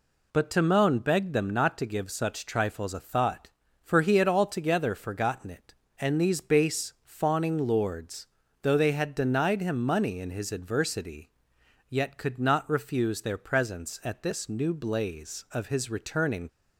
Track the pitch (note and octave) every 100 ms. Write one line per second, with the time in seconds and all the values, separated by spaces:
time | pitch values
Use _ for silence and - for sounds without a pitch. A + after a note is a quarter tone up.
0 | _ _ _ D3+ D3 F3+ E3 G3 G3+ B2
1 | B2+ F3+ F#3+ B2 G2 G#2+ D#3 - A#2+ G#2
2 | F#2+ - G#2+ - - A#2+ G#2+ - G2+ F2+
3 | - B2 A#2+ - - _ _ _ - E3+
4 | D#3 G3+ F#3+ F#3 G3+ - D#3 E3+ C#3 F#2+
5 | - G2 A2+ C3 F#2+ E2+ - _ _ _
6 | C#3 D3+ F3+ E3+ - D3+ D#3+ - - _
7 | _ - D#3 D#3+ E3 D#3+ B2+ A2+ G2+ E2
8 | E2 - - _ _ _ C#3 D3 D3+ C#3+
9 | D3 C#3 C3 C3 E3 G#3 F3+ C3+ B2 F#3
10 | E3+ F2+ F#2 F#2+ G2+ F#2+ F2+ A#2+ D#3 -
11 | E2+ D2+ - _ _ _ _ _ _ C3
12 | C3+ - C#3+ B2 C3 D3 - D3 - C3+
13 | A2+ G#2+ A2+ G2 - C3 A#2+ F2 E2 -
14 | B2 - F3 F#3 - A2 D#3 E3 A#2 A2
15 | G#2 D#2+ D2+ - - B2 G2+ C3+ B2 A2
16 | - D#3+ D#3+ G2 E2+ _ _